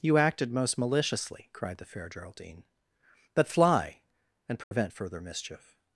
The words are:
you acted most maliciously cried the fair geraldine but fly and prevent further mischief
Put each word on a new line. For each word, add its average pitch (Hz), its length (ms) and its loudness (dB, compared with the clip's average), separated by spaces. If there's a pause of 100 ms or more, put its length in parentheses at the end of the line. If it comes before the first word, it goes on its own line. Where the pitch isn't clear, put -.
you 156 160 6
acted 147 340 4
most 127 260 0
maliciously - 760 -2
cried 92 240 -8
the - 80 -16
fair 87 240 -14
geraldine 85 540 -16 (720)
but 156 140 4
fly 160 540 4 (480)
and 117 100 -4
prevent 104 340 -2
further 90 280 -10
mischief - 560 -14 (180)